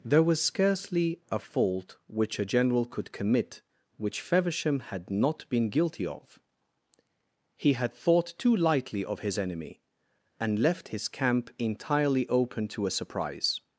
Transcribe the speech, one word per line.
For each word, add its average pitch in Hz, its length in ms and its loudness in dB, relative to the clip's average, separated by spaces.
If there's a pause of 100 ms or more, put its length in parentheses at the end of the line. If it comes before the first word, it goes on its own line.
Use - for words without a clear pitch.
There 147 200 4
was 160 180 2
scarcely 180 760 0 (120)
a 107 60 -2
fault 95 600 -2 (100)
which 110 320 -2
a 104 60 0
General 123 400 2
could - 260 -6
commit 107 500 0 (360)
which 107 220 -4
Feversham 165 600 0 (100)
had 92 220 -8
not 120 360 0
been 117 220 0
guilty 135 380 0
of. - 320 -10 (1160)
He 143 180 2
had 120 200 -2
thought 170 460 2
too 240 160 4
lightly 151 500 0
of 104 140 -4
his 101 180 -2
enemy, 87 420 -6 (600)
and 107 180 0
left 156 380 0
his - 160 -6
camp 123 480 0
entirely 131 720 0
open 120 400 0
to 101 160 -2
a 92 40 0
surprise. 80 680 -4 (180)